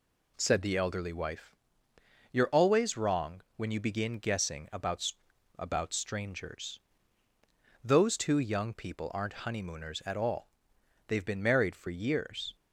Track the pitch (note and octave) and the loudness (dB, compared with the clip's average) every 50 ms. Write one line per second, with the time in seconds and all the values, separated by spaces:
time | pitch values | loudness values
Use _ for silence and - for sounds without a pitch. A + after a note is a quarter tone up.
0 | _ _ _ _ _ _ _ - - - A#2+ G2 F2+ G2+ F#2 F#2 F#2 F#2 F2 F#2 | _ _ _ _ _ _ _ -4 2 4 4 4 4 0 0 0 0 0 -2 -4
1 | F2 F2 E2+ E2 D#2+ D#2 D#2+ - - - _ _ _ _ _ _ _ _ _ - | -6 -6 -6 -4 -6 -6 -6 -8 -16 -20 _ _ _ _ _ _ _ _ _ -20
2 | _ _ _ _ _ _ - B2 B2 - - D3+ F3 G3 G#3+ A3 A#3+ A3 - A2+ | _ _ _ _ _ _ 2 2 2 6 6 6 8 8 6 4 2 0 -2 0
3 | A2 G#2 F#2+ E2+ D#2 D#2 F2 F#2+ - _ _ - A2 A2 A2 G#2+ G#2 A2+ G2 A2 | 2 2 2 2 0 -4 -8 -14 -20 _ _ -4 -4 -2 -2 0 0 0 0 0
4 | A2 A#2 A#2 G#2+ - G#2 G2+ F#2+ - - E2+ C#2+ D#2 - - F#2+ - F2+ F2 - | -2 -2 -4 -2 0 0 2 2 0 -2 -4 -8 -10 -10 -10 -4 -2 -2 -2 -2
5 | - - - _ _ _ _ _ _ _ _ - F2 E2+ - D#2 E2 - - - | -4 -6 -6 _ _ _ _ _ _ _ _ -10 -6 -2 -2 -2 -2 -2 -4 -6
6 | - - A2 G#2 G2+ G2+ F#2 - - - - - - - - - _ _ _ _ | -6 -4 -6 -6 -6 -6 -8 -10 -10 -12 -12 -12 -12 -12 -12 -14 _ _ _ _
7 | _ _ _ _ _ _ _ _ _ _ _ _ _ _ _ _ - A2+ C3+ D#3 | _ _ _ _ _ _ _ _ _ _ _ _ _ _ _ _ 2 6 8 8
8 | G3+ A3+ - - - - D3 D3 C3 G#2 G#2 G2+ G#2+ A2+ A2 - - F#2 E2+ - | 8 6 2 -2 0 2 2 2 2 0 0 -2 -2 -4 -8 -8 -10 -10 -8 -6
9 | D#2 - - G2 G2+ G#2 - - - A#2 A#2 A2 F#2+ E2+ E2 D#2 D#2+ D#2+ D#2 - | -8 -6 -4 -4 -4 -4 -6 -8 -8 -6 -6 -6 -6 -8 -8 -8 -10 -8 -10 -8
10 | - G2 G2 G#2 A2 A#2+ G2 - - _ _ _ _ _ _ _ _ _ _ _ | -6 -6 -2 0 0 0 -2 -4 -8 _ _ _ _ _ _ _ _ _ _ _
11 | _ - A2 G#2+ F2 - G2+ G2 G2 A2+ B2+ C3+ A2 F2+ - - - F#2 F2 F2 | _ -2 -2 -2 0 -2 -4 0 2 4 4 6 4 2 -2 -6 -8 -8 -6 -4
12 | G2+ B2+ D#3 C#3 - - - - - - - _ _ _ | -2 0 0 -2 -2 -6 -10 -8 -10 -10 -10 _ _ _